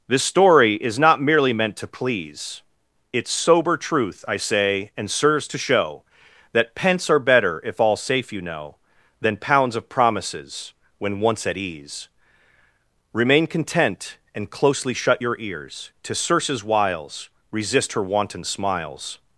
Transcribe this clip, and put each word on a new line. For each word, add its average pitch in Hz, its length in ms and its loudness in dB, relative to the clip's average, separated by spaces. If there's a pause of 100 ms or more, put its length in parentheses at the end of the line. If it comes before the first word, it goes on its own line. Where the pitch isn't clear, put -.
This 135 160 0
story 156 520 6
is 113 240 -4
not 151 220 6
merely 143 320 2
meant 110 240 -2
to - 100 -10
please; 92 760 -8 (500)
It's 120 180 -4
sober 170 460 2
truth, 120 500 -4
I 110 80 -2
say, 101 640 0
and 104 140 -6
serves 147 380 0
to 139 100 -8
show 82 440 0 (500)
That 113 200 2
pence 180 340 0
are 151 120 4
better 117 440 4
if 113 160 -10
all 110 160 4
safe, 131 380 -4
you 98 80 -8
know, 78 360 -12 (440)
Than 107 160 0
pounds 135 380 2
of 110 140 -6
promises; 98 840 -2 (240)
when 101 220 -4
once 110 260 0
at 87 100 -2
ease, 85 540 -12 (1040)
Remain 135 320 4
content, 156 720 -4 (160)
and 104 160 -8
closely 139 460 0
shut - 260 0
your 120 220 -4
ears 82 500 -12 (140)
To 113 100 -8
Circe's 147 480 -2
wiles, 98 680 -2 (220)
resist 110 420 0
her 113 100 -2
wanton 98 420 -2
smiles. 85 760 -6 (180)